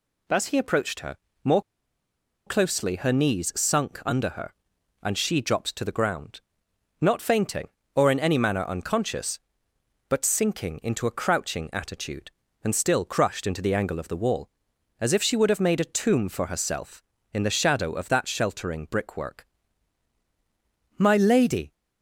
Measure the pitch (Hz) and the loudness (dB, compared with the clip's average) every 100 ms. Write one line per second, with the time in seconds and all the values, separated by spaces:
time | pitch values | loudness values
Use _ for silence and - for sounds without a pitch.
0 | _ _ _ 170 - 277 - 151 - - | _ _ _ -2 2 0 2 0 0 -8
1 | 69 65 _ _ 131 175 - _ _ _ | -10 -12 _ _ 2 2 0 _ _ _
2 | _ _ _ _ _ 214 185 - 92 90 | _ _ _ _ _ 0 0 0 -4 -2
3 | 131 127 147 98 87 - - 151 139 - | 0 2 2 0 -4 -4 0 0 -2 -6
4 | - 127 104 - - _ _ _ _ _ | -4 -2 -2 -6 -12 _ _ _ _ _
5 | 101 101 - 160 - 110 - - 101 - | -6 -2 0 0 0 -2 -2 -6 -6 0
6 | 110 85 73 - _ _ _ _ _ _ | -2 -2 -12 -20 _ _ _ _ _ _
7 | 165 247 - 220 196 - - _ _ - | 2 2 2 0 0 -4 -10 _ _ 4
8 | 139 135 160 143 110 98 - 92 - 220 | 4 4 2 2 2 0 -2 -4 -2 -2
9 | 208 69 - - _ _ _ _ _ _ | -2 -6 -6 -10 _ _ _ _ _ _
10 | _ 139 - - 220 - 90 78 113 113 | _ -2 0 0 0 -2 -8 -6 -4 -2
11 | 117 - - 170 - 87 80 95 - - | -2 -2 0 0 0 -6 -6 -8 -8 -12
12 | - 69 - _ _ _ 107 107 - 151 | -10 -10 -14 _ _ _ -2 0 2 2
13 | 87 - 120 - 104 92 95 98 98 82 | 0 2 2 0 -6 -2 0 0 0 -4
14 | 80 87 120 87 71 _ _ _ _ _ | -6 -4 -2 -2 -6 _ _ _ _ _
15 | 120 196 - 226 208 208 180 165 160 - | -2 0 0 2 2 2 2 0 -2 -2
16 | - 151 95 - 85 85 - 73 - - | 2 2 0 -4 -4 -4 -4 -6 -8 -18
17 | _ _ _ 104 104 - 170 131 82 80 | _ _ _ -2 0 2 2 2 -2 -4
18 | 87 127 - - 107 - 92 80 76 107 | 0 -2 0 -2 -2 -2 -6 -6 -4 -6
19 | - - 71 - _ _ _ _ _ _ | -6 -10 -10 -12 _ _ _ _ _ _
20 | _ _ _ _ _ _ _ _ _ - | _ _ _ _ _ _ _ _ _ 2
21 | 202 208 202 247 240 110 76 _ _ _ | 4 6 6 6 4 0 -4 _ _ _